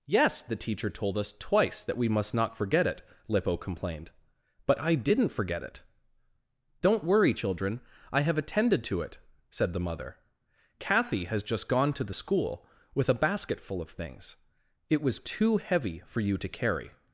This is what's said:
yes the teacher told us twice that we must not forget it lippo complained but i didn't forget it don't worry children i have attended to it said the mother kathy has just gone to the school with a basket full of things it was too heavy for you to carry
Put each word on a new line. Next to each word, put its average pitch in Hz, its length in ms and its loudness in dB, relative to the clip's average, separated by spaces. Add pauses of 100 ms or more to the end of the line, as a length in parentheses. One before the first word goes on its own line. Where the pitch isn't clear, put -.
yes 233 360 2
the 113 140 -4
teacher 107 340 -4
told 98 280 -2
us 104 160 -2
twice - 500 0
that - 140 -4
we 120 120 2
must 110 240 0
not 113 240 0
forget 143 300 2
it - 140 -4 (260)
lippo 92 300 2
complained 85 540 -6 (540)
but - 160 4
i 165 140 2
didn't 160 340 2
forget 85 340 -4
it - 200 -12 (1000)
don't 190 240 2
worry 180 300 6
children 98 480 -2 (300)
i 139 100 2
have 151 160 2
attended 208 480 2
to 87 160 0
it - 160 -8 (320)
said 90 240 -2
the 90 60 -2
mother 80 380 -4 (600)
kathy 196 480 0
has 104 160 -2
just - 260 -2
gone 139 260 2
to 123 100 -4
the 98 100 -6
school - 560 -2 (260)
with 135 160 2
a - 120 2
basket 180 400 0
full 92 200 -6
of 78 80 -8
things - 460 -10 (540)
it 151 120 2
was 135 180 0
too 220 380 0
heavy 120 420 -2
for - 220 -6
you 101 160 2
to 95 120 -6
carry 82 420 -4 (220)